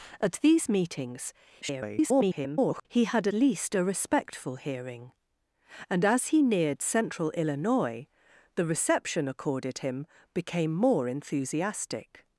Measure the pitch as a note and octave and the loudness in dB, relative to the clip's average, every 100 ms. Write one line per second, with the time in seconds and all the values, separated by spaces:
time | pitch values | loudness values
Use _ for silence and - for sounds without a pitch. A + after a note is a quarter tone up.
0 | - - G3 - D4 D#4+ - G3+ E3+ - | -20 -4 -2 4 6 6 4 2 2 -4
1 | B2 B2 - - _ - - C3+ G#2+ - | -8 -8 -12 -14 _ -12 -8 -6 -4 -2
2 | D#4 C4+ C#4+ - C#3 D3+ G#3 - _ A#3+ | 2 4 4 0 -4 0 0 0 _ 0
3 | A3 A#3 G3 G#3 C#4 G3+ - G3 F3+ F#3+ | 2 2 0 2 2 2 -2 0 0 -2
4 | - D4 - - D3 B2+ D3+ B2+ B2+ A#2+ | 0 0 0 -10 -10 -8 -6 -6 -8 -12
5 | B2 _ _ _ _ _ _ - - F3+ | -16 _ _ _ _ _ _ -20 -2 2
6 | G3+ B3 - D#4 C4+ G3 D3+ C#3 - A3+ | 4 2 2 4 6 4 2 0 0 0
7 | A3 - D#3 - D#3 C#3 F#3+ B3+ C3+ A2+ | -2 -4 -4 0 -2 0 0 0 0 -4
8 | C#3+ _ _ - _ - E3 D#3+ - E4 | -14 _ _ -20 _ -4 0 0 2 0
9 | - F3+ C#3 C3 D3+ C3 C3 - C#3 B2+ | 0 -2 -2 -4 -4 -2 -4 -6 -6 -6
10 | D3 _ _ F#3 - F3 D#3+ D#3+ B3+ G3 | -10 _ _ -8 -4 -2 -2 2 2 2
11 | B2 C3+ - D3 C3 D3+ G3 - - A#2 | 0 -6 -4 -4 -2 -2 -4 -6 -8 -8
12 | - - _ | -10 -20 _